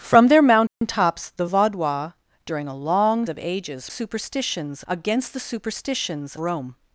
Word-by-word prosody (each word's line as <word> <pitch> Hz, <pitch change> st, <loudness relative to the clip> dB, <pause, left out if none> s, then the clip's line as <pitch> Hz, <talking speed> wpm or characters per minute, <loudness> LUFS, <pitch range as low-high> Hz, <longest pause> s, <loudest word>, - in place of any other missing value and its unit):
From 235 Hz, +1 st, +8 dB
their 305 Hz, +3 st, +9 dB
mountain 230 Hz, -3 st, +5 dB
tops 195 Hz, -7 st, 0 dB
the 175 Hz, -, -4 dB
Vaudois, 175 Hz, -5 st, 0 dB, 0.3 s
during 150 Hz, -3 st, -6 dB
a 135 Hz, -, -9 dB
long 205 Hz, +10 st, +1 dB
of 160 Hz, -, -6 dB
ages, 170 Hz, -7 st, -7 dB
superstitions 220 Hz, -, -5 dB
against 215 Hz, +8 st, -2 dB
the 265 Hz, -, -7 dB
superstitions 220 Hz, -, -5 dB
Rome. 155 Hz, -7 st, -5 dB
185 Hz, 140 wpm, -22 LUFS, 155-230 Hz, 0.3 s, their